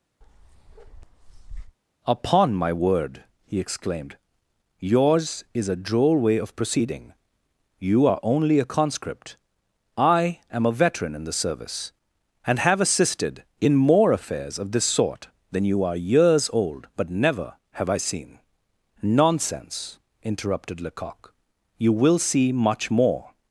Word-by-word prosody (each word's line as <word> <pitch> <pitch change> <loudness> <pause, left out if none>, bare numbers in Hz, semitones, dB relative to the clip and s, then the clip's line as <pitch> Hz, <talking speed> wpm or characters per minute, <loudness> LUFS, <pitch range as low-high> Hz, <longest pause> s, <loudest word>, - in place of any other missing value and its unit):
"Upon 175 - +3
my 85 -3 -1
word!" 85 -7 -1 0.2
he 100 -2 -4
exclaimed, 85 -6 -7 0.6
"yours 145 - +2
is 115 -4 -3
a 95 - -2
droll 115 - +2
way 110 -5 +2
of - - -6
proceeding. 105 - -3 0.7
You 110 +9 +3
are - - +2
only 155 0 +2
a 140 - +2
conscript; 155 +1 -4 0.6
I 170 0 +3
am 115 0 -2
a 115 - +3
veteran 165 - 0
in 75 +1 -11
the 80 - -8
service, - - -4 0.5
and 125 +1 0
have 180 +9 +3
assisted 185 -1 +1 0.2
in 145 -1 +4
more 155 +11 +6
affairs 70 +1 -4
of 100 0 -8
this 120 -2 +1
sort - - 0 0.2
than 95 +1 -2
you 100 -1 0
are 85 -2 -2
years 145 - +4
old, 75 - -3
but - - -5
never - - -1 0.2
have - - -5
I - - 0
seen" - - -6 0.6
"Nonsense!" 150 +9 0 0.2
interrupted 100 -4 -5
Lecoq, 80 - -12 0.4
"you 115 0 +3
will 145 +10 +4
see 135 -7 +2
much 115 -4 0
more. 120 +3 +1
115 Hz, 130 wpm, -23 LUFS, 95-150 Hz, 0.7 s, more